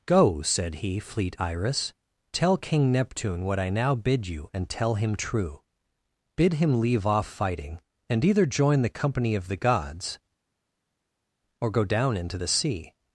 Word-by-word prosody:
"Go," 175 - +6
said 85 0 0
he, 95 +5 -4
"fleet 100 -3 -5
Iris, 95 +10 -2 0.4
tell 185 +3 +3
King 150 -6 +2
Neptune 110 -8 -1
what 95 0 -1
I 95 -1 -1
now 125 +8 +1
bid 120 -3 0
you, 80 -2 -9
and 90 -2 -5
tell 115 -1 -1
him 105 0 -1
true. 95 - -4 0.8
Bid 170 +2 +5
him 150 -6 +3
leave 115 -3 +1
off 105 -1 +2
fighting, 85 -5 -5 0.3
and 115 -2 +1
either 205 0 +5
join 140 0 +3
the 115 - +1
company 125 -6 -1
of 95 -2 -5
the 100 - -3
gods, 90 -8 -1 1.4
or 115 - 0
go 110 +2 +2
down 110 +5 +1
into 85 -1 -5
the 90 -1 -5
sea. - - +1
110 Hz, 165 wpm, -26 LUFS, 90-130 Hz, 1.4 s, Go